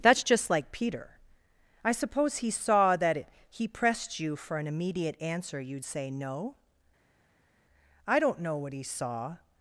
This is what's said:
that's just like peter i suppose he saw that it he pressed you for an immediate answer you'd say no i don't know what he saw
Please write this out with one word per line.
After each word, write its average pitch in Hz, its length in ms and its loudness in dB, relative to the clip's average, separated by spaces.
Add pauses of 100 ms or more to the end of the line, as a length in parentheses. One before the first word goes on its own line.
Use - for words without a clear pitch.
that's 247 200 8
just - 260 2
like 160 220 0
peter - 480 -6 (640)
i 226 80 4
suppose 277 460 0
he 226 120 -2
saw 202 460 4
that 165 220 2
it 127 100 -8 (220)
he 226 180 -4
pressed - 520 -2
you 156 180 -4
for - 200 -6
an 151 100 -4
immediate 165 520 -4
answer 165 400 -6
you'd 135 240 -8
say 135 260 -8
no 139 460 -6 (1500)
i 262 120 4
don't 285 200 2
know 165 160 -2
what 143 160 -6
he 135 120 -8
saw 127 560 -6 (200)